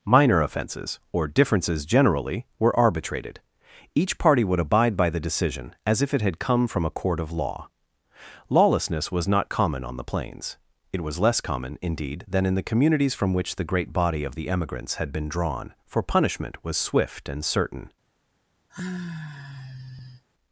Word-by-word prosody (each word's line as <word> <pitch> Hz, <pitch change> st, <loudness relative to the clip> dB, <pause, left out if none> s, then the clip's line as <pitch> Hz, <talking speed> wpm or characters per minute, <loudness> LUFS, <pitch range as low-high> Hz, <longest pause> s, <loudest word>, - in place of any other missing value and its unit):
Minor 125 Hz, -, +7 dB
offenses, 75 Hz, -, -4 dB
or 85 Hz, -3 st, 0 dB
differences 85 Hz, -, +2 dB
generally, -, -, +3 dB
were -, -, +3 dB
arbitrated. -, -, +1 dB, 0.5 s
Each 175 Hz, +6 st, +1 dB
party 145 Hz, -8 st, +5 dB
would 90 Hz, -3 st, +1 dB
abide 105 Hz, +7 st, +3 dB
by 90 Hz, -3 st, +3 dB
the -, -, -2 dB
decision -, -, -2 dB
as 110 Hz, +4 st, +3 dB
if 140 Hz, -, +1 dB
it 140 Hz, -6 st, +1 dB
had 95 Hz, -5 st, -1 dB
come 125 Hz, -1 st, +2 dB
from 95 Hz, -6 st, -2 dB
a 80 Hz, -, -2 dB
court -, -, -2 dB
of 80 Hz, -1 st, -5 dB
law. 85 Hz, -1 st, -5 dB, 0.8 s
Lawlessness 75 Hz, -2 st, +3 dB
was 90 Hz, 0 st, -1 dB
not 100 Hz, 0 st, +2 dB
common 75 Hz, -12 st, 0 dB
on 60 Hz, 0 st, -9 dB
the -, -, -7 dB
Plains. -, -, -6 dB, 0.3 s
It 95 Hz, -, -4 dB
was 75 Hz, 0 st, -5 dB
less 115 Hz, +4 st, +4 dB
common, 65 Hz, -3 st, -6 dB
indeed, 75 Hz, -, -5 dB
than 95 Hz, 0 st, +1 dB
in 95 Hz, -, +1 dB
the 95 Hz, -, -1 dB
communities 140 Hz, +3 st, +3 dB
from 95 Hz, -2 st, 0 dB
which 90 Hz, 0 st, -2 dB
the 95 Hz, -, -2 dB
great 90 Hz, +1 st, -2 dB
body 85 Hz, -4 st, 0 dB
of 70 Hz, -, -6 dB
the 80 Hz, +1 st, -7 dB
emigrants 90 Hz, -4 st, -3 dB
had 80 Hz, -4 st, -5 dB
been 75 Hz, +1 st, -5 dB
drawn, 80 Hz, -4 st, -4 dB
for -, -, -1 dB
punishment -, -, 0 dB
was -, -, -2 dB
swift -, -, 0 dB
and 75 Hz, +2 st, -5 dB
certain. -, -, -1 dB
90 Hz, 165 wpm, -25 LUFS, 75-110 Hz, 0.8 s, Minor